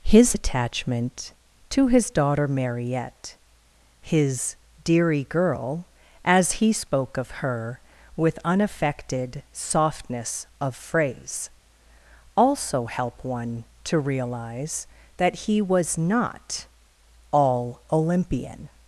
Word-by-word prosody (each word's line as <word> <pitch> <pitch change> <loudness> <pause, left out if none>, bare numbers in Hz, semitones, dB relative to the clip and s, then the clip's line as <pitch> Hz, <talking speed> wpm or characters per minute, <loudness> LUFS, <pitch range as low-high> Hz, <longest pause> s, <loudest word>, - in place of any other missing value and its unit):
His 230 0 +9
attachment 125 - -3 0.4
to 275 -1 +4
his 250 -3 +5
daughter 145 -1 +2
Mariette 125 -2 -4 0.6
his 140 -6 +1 0.3
"dearie 165 -4 +3
girl," 160 0 -1 0.4
as 180 0 +6
he 220 -1 +3
spoke 135 - -2
of 130 -4 -4
her 120 -2 -5 0.4
with 160 0 +2
unaffected 145 -8 -1
softness 150 -7 -1
of 135 -3 -3
phrase 150 -3 -2 0.9
also 235 - +3
help 120 +1 -5
one 120 -2 -6 0.2
to 165 - +1
realize 125 0 -4 0.3
that 180 -1 +3
he 210 +4 +1
was 185 -6 +2
not 210 +9 -1 0.7
all 125 -4 +3
Olympian. 160 -3 0
145 Hz, 95 wpm, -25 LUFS, 125-175 Hz, 0.9 s, His